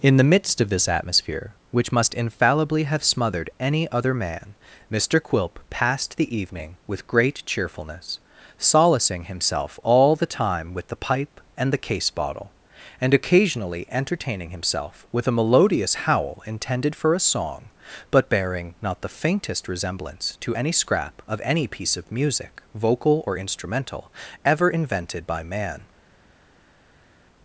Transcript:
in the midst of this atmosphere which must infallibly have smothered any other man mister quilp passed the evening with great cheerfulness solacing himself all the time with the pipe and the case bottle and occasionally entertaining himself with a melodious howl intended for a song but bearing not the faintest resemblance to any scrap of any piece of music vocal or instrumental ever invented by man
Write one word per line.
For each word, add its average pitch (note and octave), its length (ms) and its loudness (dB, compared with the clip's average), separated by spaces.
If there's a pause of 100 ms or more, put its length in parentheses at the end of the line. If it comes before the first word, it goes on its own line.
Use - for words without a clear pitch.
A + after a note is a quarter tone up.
in C3+ 160 6
the C3 60 8
midst F3 380 4
of G#2+ 80 2
this F#2+ 180 0
atmosphere - 640 -2 (160)
which A#2+ 220 0
must A#2 240 2
infallibly D3 720 2
have D3 180 -2
smothered G2+ 560 0
any D3 320 0
other B2 240 0
man F#2+ 400 -8 (340)
mister G#2+ 300 2
quilp G2+ 400 0 (100)
passed - 480 -2
the C#3+ 180 -2
evening F2+ 420 -8 (100)
with G2 180 -6
great A#2+ 400 2
cheerfulness E2+ 720 -6 (400)
solacing C#3+ 680 4
himself F2 580 -4
all C3 320 6
the D#3 100 -2
time F2+ 480 -2
with F2+ 140 -6
the - 80 -6
pipe - 440 -4 (160)
and C3+ 160 -2
the C3+ 60 0
case - 320 -4
bottle C#2+ 420 -6 (480)
and C3 140 2
occasionally B2 760 2
entertaining A#2 580 -6
himself E2 600 -6
with A#2+ 160 0
a A#2+ 100 2
melodious B2 560 4
howl F2 540 -2
intended B2+ 480 -4
for D#3 180 0
a F3+ 120 0
song D#2 440 -2 (400)
but C3+ 180 4
bearing F2+ 540 -2
not G2 200 -4
the - 140 -8
faintest - 520 -2
resemblance F#2 680 -6
to - 200 -4
any C3 160 -2
scrap D#2+ 560 -2
of G#2+ 160 -6
any C#3+ 240 0
piece - 300 -6
of F2 120 -12
music C3 520 -4 (120)
vocal A#2+ 520 2
or F#2+ 100 -2
instrumental F#2+ 760 -8 (340)
ever D#3 240 4
invented F#2 580 -4
by E2 160 -4
man F2 440 -8 (1600)